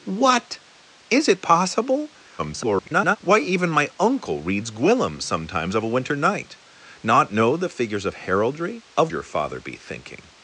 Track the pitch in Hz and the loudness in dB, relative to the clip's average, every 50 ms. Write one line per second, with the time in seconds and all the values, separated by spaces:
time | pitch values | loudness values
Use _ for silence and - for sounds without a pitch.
0 | - 208 185 214 262 262 254 233 - - - - - - - - - - - - | -6 -6 -2 2 4 4 4 2 0 -6 -16 -16 -16 -20 -20 -20 -20 -20 -20 -20
1 | - - 208 277 320 - 202 - - - 170 170 190 185 - - 220 277 262 294 | -4 0 2 2 4 4 2 2 4 4 4 4 4 0 0 -2 0 0 0 0
2 | 302 302 - - - - - - 80 76 76 - - - 101 95 - - 151 180 | -2 -6 -12 -20 -20 -20 -8 -8 -8 -8 -6 -4 -2 0 0 0 0 0 0 2
3 | 202 170 196 - - 170 202 220 - 185 190 180 180 170 160 147 147 - - - | 2 2 0 0 2 4 4 4 4 0 0 0 0 0 2 0 0 0 0 0
4 | 180 226 277 254 - - 80 73 73 85 98 101 110 117 110 107 131 185 240 262 | 0 2 2 0 -2 -4 -6 -4 -2 -2 -4 -4 -4 -6 -6 0 2 2 2 2
5 | 156 87 76 71 - - 98 82 80 82 95 82 80 92 98 110 107 113 117 127 | 0 -4 -4 -6 -6 -4 -4 -4 -4 -4 -4 -4 -4 -2 -2 -2 -2 0 -2 -2
6 | 127 - 151 143 151 180 208 160 - - - - - - - - - - - - | -2 -2 -4 0 0 -2 -2 -2 -8 -12 -20 -20 -20 -20 -20 -20 -20 -20 -20 -8
7 | - 110 117 139 151 - 101 110 113 117 143 170 185 170 - - 120 107 107 101 | 0 2 4 4 4 2 2 2 2 2 2 0 -2 -6 -2 -4 -4 -4 -4 -4
8 | 98 92 - - - - 92 98 107 123 147 156 170 196 240 233 _ _ - - | -4 -6 -6 -6 -4 0 0 2 2 0 -2 -4 -8 -8 -8 -12 _ _ 0 0
9 | 165 165 82 71 - - - 80 73 67 64 64 - 69 62 - - - - 60 | 0 0 0 -8 -10 -6 -4 -4 -4 -4 -6 -10 -12 -14 -16 -16 -16 -16 -16 -16
10 | - - - - - - - - | -16 -18 -20 -20 -20 -20 -20 -20